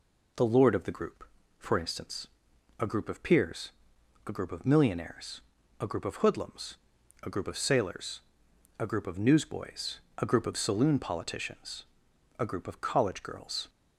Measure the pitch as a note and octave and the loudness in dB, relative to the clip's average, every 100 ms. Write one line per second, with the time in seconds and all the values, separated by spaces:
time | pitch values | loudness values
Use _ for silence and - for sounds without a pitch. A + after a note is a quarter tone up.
0 | _ _ _ - A#2+ B2 C3 G2 - F2 | _ _ _ 0 4 8 8 6 -2 -8
1 | E2+ _ - _ _ _ - G2+ E2 - | -10 _ -20 _ _ _ 0 0 0 -8
2 | - - - _ _ _ _ - G#2+ G#2+ | -10 -14 -14 _ _ _ _ -6 -4 -2
3 | - F2+ - E3+ E2+ - - _ _ _ | -4 -10 2 4 4 -6 -14 _ _ _
4 | _ _ - G#2 F2+ E2+ B2 D3+ C3+ E2+ | _ _ -10 -8 -6 -2 4 6 6 0
5 | D#2+ - - - _ _ _ _ A2 G2+ | -8 -12 -14 -16 _ _ _ _ -6 -4
6 | G2+ - G#3+ A2 F2+ - - - _ _ | -6 2 2 2 -8 -10 -16 -16 _ _
7 | _ _ G#2 G2 F2+ - - C3+ F#2 - | _ _ -6 -6 -6 -4 2 2 2 -6
8 | - - _ _ _ _ _ - G#2+ G#2+ | -12 -14 _ _ _ _ _ -8 -4 -2
9 | G2 F2 A2 D#3 - F#2 - - - - | -4 0 6 6 4 -10 -10 -10 -10 -10
10 | _ - A2+ A#2 - - - G2+ D3 C#3 | _ -6 2 2 2 -4 -2 2 4 2
11 | - E2+ - - - - - - - _ | 0 -6 -6 -8 -8 -10 -14 -14 -16 _
12 | _ _ _ - A2+ F2+ G#2 - - D3 | _ _ _ -6 -4 -4 -8 -8 0 2
13 | G2+ - - - - - - _ _ | 2 -2 -12 -14 -8 -8 -10 _ _